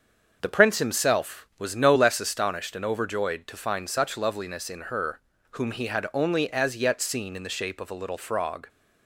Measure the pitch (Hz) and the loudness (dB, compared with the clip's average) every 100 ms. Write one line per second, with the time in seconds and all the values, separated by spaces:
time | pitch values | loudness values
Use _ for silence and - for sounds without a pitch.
0 | _ _ _ _ - - 214 - 127 - | _ _ _ _ -2 6 6 6 0 2
1 | 143 107 - - - _ 98 101 139 139 | 4 4 0 -12 -20 _ -6 4 6 8
2 | 120 - 104 - 104 87 - 95 104 110 | 6 4 -4 0 -2 -2 -8 -4 -2 -2
3 | 107 101 98 85 - - 117 98 90 - | -2 0 0 -2 -8 -8 -4 -4 -2 -2
4 | 143 - 107 104 92 87 - 87 - 113 | -2 0 -2 -2 -8 -8 -8 -10 -6 -4
5 | 80 - _ _ _ - 120 120 113 107 | -4 -6 _ _ _ -6 -4 -4 -2 -2
6 | 101 139 160 170 151 127 135 120 123 123 | -2 0 2 2 0 0 0 2 0 2
7 | - 127 98 92 92 - 92 92 95 92 | -2 -4 -4 -8 -8 -4 -6 -6 -10 -8
8 | 92 90 - 107 82 85 - _ _ _ | -8 -8 -2 -2 -2 -6 -14 _ _ _